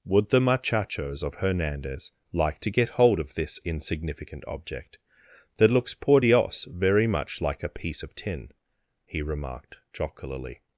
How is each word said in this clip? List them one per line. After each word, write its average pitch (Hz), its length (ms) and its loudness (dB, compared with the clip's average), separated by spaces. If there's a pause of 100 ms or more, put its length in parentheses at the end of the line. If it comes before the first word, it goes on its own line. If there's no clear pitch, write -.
"Would 101 240 4
the 127 120 6
muchachos 101 800 -2
of 73 120 -4
Hernandez 73 760 -2 (220)
like 78 280 0
to 107 100 -2
get 120 180 2
hold 120 300 4
of 76 160 -6
this - 280 -2
insignificant 78 840 -6
object, - 500 -12 (600)
that 110 140 6
looks, 123 220 0
por 143 280 4
Dios, 120 460 2
very 95 420 2
much 87 340 -2
like 73 220 -2
a 82 60 -6
piece - 340 -6
of - 120 -14
tin?" 76 360 -8 (540)
he 78 160 -6
remarked, 73 580 -8 (140)
jocularly. 65 680 -8 (160)